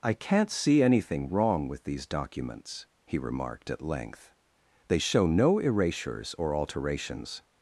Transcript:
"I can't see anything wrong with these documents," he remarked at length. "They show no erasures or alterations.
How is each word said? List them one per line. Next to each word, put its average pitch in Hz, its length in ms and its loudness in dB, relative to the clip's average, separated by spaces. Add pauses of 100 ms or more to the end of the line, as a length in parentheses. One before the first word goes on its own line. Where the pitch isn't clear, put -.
"I 113 120 2
can't 208 340 2
see 147 320 4
anything 92 480 4
wrong 92 400 2
with 69 160 -8
these 69 240 -6
documents," 67 800 -8 (200)
he - 100 -4
remarked 64 540 -6
at - 100 -6
length. 69 500 -8 (580)
"They 85 100 2
show 107 260 2
no 117 320 4
erasures 87 800 -2
or 78 180 -2
alterations. 71 880 -6 (200)